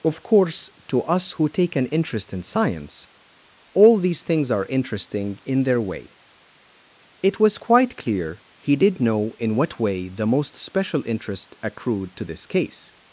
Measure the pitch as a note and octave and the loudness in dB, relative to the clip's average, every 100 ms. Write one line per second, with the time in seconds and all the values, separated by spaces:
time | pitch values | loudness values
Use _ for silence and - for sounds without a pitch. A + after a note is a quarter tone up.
0 | E3 D3+ - G#3+ F3+ - - - - B2+ | -2 -4 4 4 4 -2 -12 -16 -4 -2
1 | - F3+ - - D3+ - F3 C#3+ C3 D#3+ | 0 -2 -2 -2 -2 2 0 0 0 -2
2 | D#3+ A2+ - F#2 - G#3+ G3 E2 D2 - | -2 -4 -6 -8 -4 -2 -2 -4 -10 -14
3 | - - _ _ _ - _ F#3 A3 A3 | -14 -20 _ _ _ -20 _ 6 8 8
4 | F3+ E3+ - D#3+ B2+ G#2+ F#2+ C3 B2+ G#2 | 2 -2 0 0 2 0 0 -2 -2 -6
5 | - G#2 G2+ G2 - C3 C3 B2 G2+ D2+ | -4 -4 -4 -6 -2 0 2 2 0 -6
6 | A1+ - _ _ _ _ _ _ _ _ | -12 -20 _ _ _ _ _ _ _ _
7 | _ _ F#3+ - G#3+ - - A#3+ B3+ - | _ _ -2 2 2 2 2 4 4 -2
8 | - G2 D#2+ - _ _ - C#3 G3 F#3 | -2 -2 -2 -8 _ _ 0 4 4 4
9 | A#2 G#2+ A2 - A2+ A2 E3 - G#2+ F#2+ | 2 2 -2 -2 -2 0 -2 0 0 0
10 | F#2 F#2+ G#2+ C3 D3 - - F#3+ F#3+ D3 | -6 -4 0 0 -2 -8 -4 -4 -2 -4
11 | - A2 - G2 - - G#2+ - B2 G#2 | -2 -4 -4 -8 -10 -8 -10 -6 -4 -2
12 | F#2 - F2+ D#2+ - F#3 - - - _ | -4 -8 -10 -8 -4 -4 -4 -8 -14 _
13 | _ | _